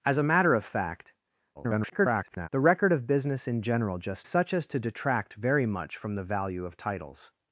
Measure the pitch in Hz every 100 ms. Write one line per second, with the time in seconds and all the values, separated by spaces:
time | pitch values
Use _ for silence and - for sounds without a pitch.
0 | 139 139 147 170 180 117 - 110 90 85
1 | - _ _ _ _ - 120 110 107 -
2 | 190 110 - - 82 135 151 185 196 156
3 | 120 143 143 135 - 120 110 117 107 90
4 | 98 95 - 175 180 180 - 131 113 -
5 | 139 120 - - 120 143 120 98 76 -
6 | 110 101 92 101 98 90 90 - 110 95
7 | 76 67 - _ _